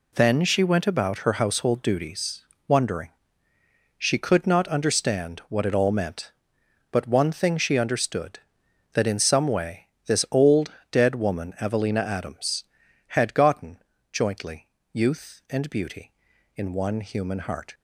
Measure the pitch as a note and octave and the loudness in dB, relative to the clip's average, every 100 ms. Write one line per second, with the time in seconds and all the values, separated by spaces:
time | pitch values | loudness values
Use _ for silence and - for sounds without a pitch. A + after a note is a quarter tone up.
0 | _ - A#2 C3 F3+ - F#3 F3 G3+ E3+ | _ 2 4 4 2 2 2 2 2 0
1 | F#2+ G2 A#2+ G#2 A2 - B2+ A#2+ A#2 F#2 | -2 0 -2 0 0 0 0 0 0 -2
2 | D#2+ - - - _ _ - C#3 B2 E2+ | -4 -8 -10 -10 _ _ 2 2 2 -4
3 | E2 _ _ _ _ _ _ _ _ _ | -10 _ _ _ _ _ _ _ _ _
4 | - B2 - F3+ F#3 F3+ F3+ D3+ D3+ - | -2 -2 2 2 4 2 2 -2 0 0
5 | - G2 E2+ E2+ - G#2 G2+ G2 G2 G#2 | -2 -4 -6 -12 -4 -2 2 4 4 2
6 | E2+ - - _ _ _ _ _ _ B2 | -2 -8 -16 _ _ _ _ _ _ -2
7 | A#2 B2 D3+ - F3+ E3 - C3+ A#2 A#2+ | 2 2 2 0 -2 0 0 0 0 -2
8 | - F#2+ E2 - _ _ _ _ _ - | -4 -6 -8 -16 _ _ _ _ _ -2
9 | A2+ G#2 - C#3 D3+ G2+ E2 E2+ _ _ | 0 0 2 2 2 -2 -4 -12 _ _
10 | - G#2+ - C3 C#3+ D3 D3+ - _ B2+ | -2 -2 2 4 6 6 2 -12 _ 2
11 | B2 B2+ G#2+ E2+ E2+ - G#2+ A2 G#2+ A2 | 2 2 -2 -2 -8 -6 -2 0 0 -2
12 | G#2+ F#2+ E2+ - - - - _ _ _ | -2 -6 -8 -10 -8 -8 -12 _ _ _
13 | _ - A2+ - D3 - E2 F2 _ _ | _ 0 0 4 4 2 -10 -18 _ _
14 | _ - G#2+ F#2+ E2+ D#2+ _ _ _ - | _ -2 -2 -2 -12 -14 _ _ _ 0
15 | A#2 D#3 - - _ C3+ D3 A#2 E2+ - | 0 0 -12 -20 _ -6 -4 -6 -6 -10
16 | - _ _ _ _ - G2 F2+ F#2+ A2 | -20 _ _ _ _ -8 -6 -4 -4 -4
17 | F#2+ G#2+ F#2 F#2+ - E2+ - - | -6 -6 -6 -6 -6 -8 -10 -20